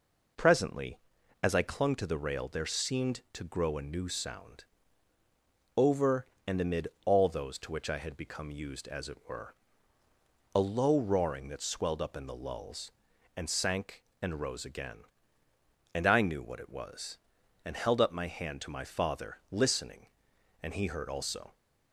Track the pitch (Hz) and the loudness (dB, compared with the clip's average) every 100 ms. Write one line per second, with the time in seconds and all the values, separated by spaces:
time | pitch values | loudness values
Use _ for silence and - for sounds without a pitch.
0 | _ _ _ - 160 175 - - 65 - | _ _ _ 4 6 6 2 -4 -8 -10
1 | _ _ _ _ 101 90 85 - 139 131 | _ _ _ _ 4 4 2 0 2 2
2 | 90 78 73 69 65 82 78 - - 131 | 0 -2 0 -2 -2 -4 -2 -2 -2 0
3 | 127 123 _ - 85 90 82 73 71 82 | 0 -4 _ -12 -6 0 2 0 -4 -4
4 | 90 - - 95 95 - - _ _ _ | -4 -4 -6 -10 -14 -20 -20 _ _ _
5 | _ _ _ _ _ _ _ - 139 139 | _ _ _ _ _ _ _ 4 6 6
6 | 139 131 - _ - 92 90 85 80 _ | 4 2 -4 _ -2 0 2 0 -2 _
7 | - 98 95 82 69 - - 78 - 76 | 4 6 6 2 -6 -10 -8 -6 -4 -4
8 | 78 71 80 - 76 73 73 67 - 71 | -6 -10 -12 -10 -10 -8 -8 -8 -10 -10
9 | 69 71 - 60 55 - _ _ _ _ | -8 -12 -10 -10 -10 -18 _ _ _ _
10 | _ _ _ _ _ 98 98 113 135 151 | _ _ _ _ _ 4 4 4 4 4
11 | 104 95 85 69 67 71 - - 87 78 | 6 4 4 -2 -8 -6 -6 -2 0 0
12 | 76 71 67 62 65 58 50 - - _ | -4 -6 -8 -8 -6 -8 -10 -12 -14 _
13 | _ _ _ - 85 - 98 95 - - | _ _ _ -8 -4 0 0 0 -4 -16
14 | _ _ 92 78 71 62 - 71 67 55 | _ _ -6 -4 -4 -6 -10 -8 -10 -12
15 | - _ _ _ _ _ _ _ _ 85 | -20 _ _ _ _ _ _ _ _ 2
16 | 92 113 98 73 58 60 60 65 57 - | 6 6 4 -2 -6 -10 -10 -10 -12 -10
17 | - - _ _ _ _ - 82 117 120 | -12 -14 _ _ _ _ -10 -2 2 4
18 | 113 85 87 - 80 69 - 69 - - | 4 2 -6 -6 -8 -6 -8 -10 -6 0
19 | 82 71 55 - _ 98 131 - 60 - | 0 0 -8 -12 _ 2 2 2 -4 -14
20 | - _ _ _ _ _ 80 95 95 78 | -20 _ _ _ _ _ -8 -4 -4 -4
21 | 69 69 - - - _ _ _ _ | -6 -6 -6 -8 -12 _ _ _ _